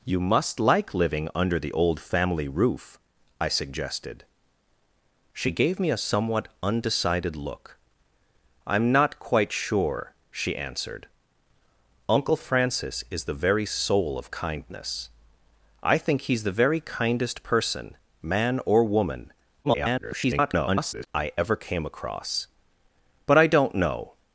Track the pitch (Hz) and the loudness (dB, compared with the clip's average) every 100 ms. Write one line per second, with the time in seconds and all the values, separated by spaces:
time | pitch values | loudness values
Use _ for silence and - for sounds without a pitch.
0 | - 90 92 120 - - 113 170 - 95 | 0 0 2 2 0 0 2 2 0 0
1 | 85 76 80 - 92 82 78 - 85 78 | 0 0 -4 0 2 0 -2 2 2 2
2 | - 90 92 85 71 69 120 69 - - | -2 0 2 0 -2 0 0 0 -10 -20
3 | _ _ _ _ 78 - 71 67 67 - | _ _ _ _ -4 -2 -4 -6 -6 -8
4 | 65 58 - _ _ _ _ _ _ _ | -10 -16 -20 _ _ _ _ _ _ _
5 | _ _ _ - - 85 143 185 175 110 | _ _ _ -4 -4 2 0 2 0 0
6 | - 104 113 110 - _ 95 117 113 - | 0 0 0 -2 -4 _ -2 0 0 -2
7 | 87 87 85 76 71 - - - _ _ | 0 0 -2 -4 -8 -10 -16 -20 _ _
8 | _ _ _ _ _ _ - 104 117 139 | _ _ _ _ _ _ -2 2 4 4
9 | 147 - - 117 104 - - 104 80 67 | 2 -2 0 2 2 -2 0 0 0 -2
10 | - _ _ - - - 69 62 - 55 | -8 _ _ -6 -6 -4 -6 -6 -8 -10
11 | - _ _ _ _ _ _ _ _ _ | -16 _ _ _ _ _ _ _ _ _
12 | - 117 139 156 - 127 127 - 65 - | 2 2 2 -2 0 0 0 -2 -4 -8
13 | - 85 - 73 87 104 104 - - 101 | -8 -6 -6 0 2 2 0 -4 2 2
14 | 80 65 - - 85 78 - 101 - - | 2 -4 -8 -6 -4 -6 -8 -12 -10 -10
15 | - - _ _ _ _ _ _ - 151 | -12 -20 _ _ _ _ _ _ 0 0
16 | - 139 - 120 107 98 127 160 - - | 2 -2 0 0 0 2 2 2 -6 -2
17 | 117 120 120 - - 117 - 69 57 - | 0 0 -2 -6 0 0 0 -6 -8 -16
18 | _ _ 82 98 120 127 - 110 113 104 | _ _ -2 0 0 -2 4 4 4 2
19 | 92 64 60 _ _ _ 143 - - 127 | 0 -4 -12 _ _ _ -2 0 0 -2
20 | 110 - 131 139 143 85 71 95 - - | -6 -2 0 0 2 2 2 0 -2 -8
21 | - 76 76 - 87 107 - 90 76 - | -4 -4 -2 -2 0 -2 -2 -4 -4 -6
22 | 57 50 - - - _ _ _ _ _ | -8 -6 -6 -6 -6 _ _ _ _ _
23 | _ _ - 143 160 160 131 98 82 60 | _ _ 4 6 8 6 4 2 0 -2
24 | 58 _ _ | -8 _ _